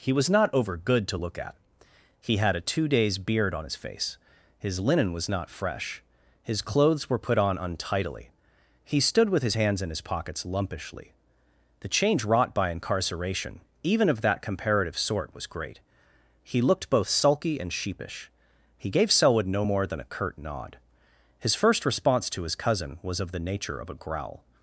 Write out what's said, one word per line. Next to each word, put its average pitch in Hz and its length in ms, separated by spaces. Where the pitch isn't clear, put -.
He 131 120
was 139 180
not 208 200
over 107 260
good 113 320
to 95 80
look 85 220
at. - 200
He 113 160
had 101 180
a 85 60
two 160 260
days' 110 300
beard 98 360
on 78 120
his 73 100
face; - 420
his 95 220
linen 117 320
was 85 160
not 90 220
fresh; - 520
his 110 200
clothes 147 480
were 120 160
put 117 120
on 101 200
untidily; 85 760
he 147 160
stood 220 300
with 165 120
his 107 120
hands 104 260
in 92 80
his 78 140
pockets 82 420
lumpishly 92 680
the - 80
change 175 380
wrought 113 280
by 92 180
incarceration, 90 920
even 208 280
of 113 100
that 110 220
comparative 98 560
sort, - 360
was - 120
great. 73 340
He - 160
looked 156 300
both 110 180
sulky 147 500
and 90 140
sheepish; - 580
he 101 200
gave 202 140
Selwood 117 360
no 101 180
more 101 240
than 85 140
a - 100
curt - 300
nod; 73 380
his - 160
first - 320
response 127 440
to 95 120
his 80 140
cousin 82 480
was 90 160
of 87 100
the 87 160
nature 90 320
of 57 140
a - 80
growl. 76 440